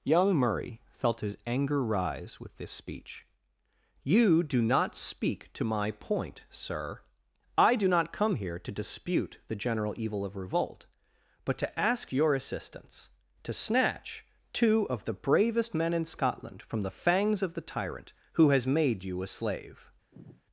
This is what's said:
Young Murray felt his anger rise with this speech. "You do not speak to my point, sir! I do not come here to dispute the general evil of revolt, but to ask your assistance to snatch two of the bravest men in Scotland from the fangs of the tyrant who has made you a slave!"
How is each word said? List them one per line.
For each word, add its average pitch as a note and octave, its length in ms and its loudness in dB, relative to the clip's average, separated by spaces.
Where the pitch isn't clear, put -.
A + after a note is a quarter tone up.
Young F3+ 320 4
Murray A2+ 540 0
felt - 320 -2
his G#2 240 -4
anger C#3 380 -2
rise F2+ 560 -2
with - 180 -14
this - 160 -8
speech. - 540 -10
"You F3 400 6
do C3 200 2
not C#3 340 2
speak - 560 -4
to - 120 -4
my G#2+ 280 0
point, G#2 580 -6
sir! D#2+ 520 -6
I G#3+ 180 6
do G3+ 100 0
not F3 280 2
come F3+ 220 0
here F2+ 240 -4
to G#2+ 200 -6
dispute - 680 -4
the A2 80 -4
general G#2+ 420 -2
evil G#2+ 260 -4
of G2 140 -6
revolt, A2+ 480 -4
but C3+ 140 -2
to - 220 -4
ask A3 340 -2
your C#3+ 200 4
assistance - 760 -8
to - 80 -4
snatch - 720 -2
two A3 340 4
of B2 160 -4
the G#2+ 160 -4
bravest A3 540 2
men E3 180 0
in E3 140 0
Scotland - 560 -4
from - 180 -4
the F#2+ 160 -4
fangs G3+ 460 2
of E3+ 100 -2
the E3 100 -6
tyrant F2 520 -6
who D#3+ 160 6
has C3 160 4
made C3+ 380 2
you F#2 180 -2
a F#2+ 60 -4
slave!" - 640 -6